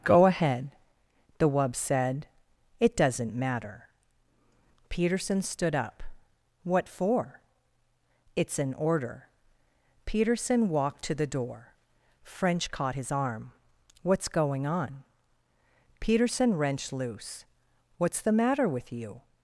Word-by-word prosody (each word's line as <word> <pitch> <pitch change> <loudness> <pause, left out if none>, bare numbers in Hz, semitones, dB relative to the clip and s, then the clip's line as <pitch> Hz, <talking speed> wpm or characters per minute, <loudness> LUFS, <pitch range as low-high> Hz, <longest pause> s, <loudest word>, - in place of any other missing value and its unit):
"Go 175 +2 +9
ahead," 145 -8 +2 0.6
the 160 - +5
wub 140 -3 +1
said. 130 +2 0 0.5
"It 235 0 +4
doesn't 120 -7 +2
matter." 120 -5 -4 1.0
Peterson 185 +2 0
stood 170 -3 -1
up. 125 -7 -4 0.6
"What 180 0 +1
for?" 215 +7 -1 0.9
"It's 170 -2 -1
an 135 -3 -1
order." 155 -3 -2 0.8
Peterson 230 +1 +2
walked 145 -3 -1
to 160 - -2
the 150 0 -1
door. 130 -3 -7 0.5
French 175 -2 -1
caught 135 -4 -3
his 135 -1 -6
arm. 130 -4 -3 0.5
"What's 190 +1 +2
going 140 -4 0
on?" 140 -4 -3 1.0
Peterson 235 0 +3
wrenched 140 -3 -2
loose. 125 -6 -7 0.5
"What's 175 -1 0
the 220 - +2
matter 245 +4 +4
with 125 -6 -5
you?" 115 -4 -10
150 Hz, 110 wpm, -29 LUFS, 130-185 Hz, 1.0 s, Go